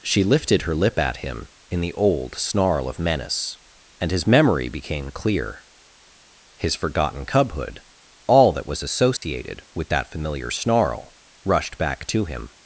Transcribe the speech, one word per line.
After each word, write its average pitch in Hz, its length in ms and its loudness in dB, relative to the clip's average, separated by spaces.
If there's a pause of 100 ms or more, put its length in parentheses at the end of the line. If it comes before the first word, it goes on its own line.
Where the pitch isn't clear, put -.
She - 220 2
lifted 104 400 4
her 82 120 -2
lip 95 220 2
at 65 200 -2
him 58 300 -10 (220)
in 87 120 -2
the 85 120 -4
old 80 420 0
snarl 85 540 0
of 65 100 -10
menace, 80 600 -4 (400)
and 87 100 -2
his 87 180 0
memory 107 400 4
became 69 440 -8
clear. 65 540 -4 (880)
His 80 200 -2
forgotten 78 500 -2
cubhood, 85 540 -2 (460)
all 127 280 8
that - 140 -4
was - 140 -4
associated 71 800 -2 (140)
with 80 140 -4
that 67 220 0
familiar 76 380 -6
snarl, 113 640 0 (320)
rushed 90 320 2
back 71 300 -4
to 110 180 0
him. 62 260 -10 (140)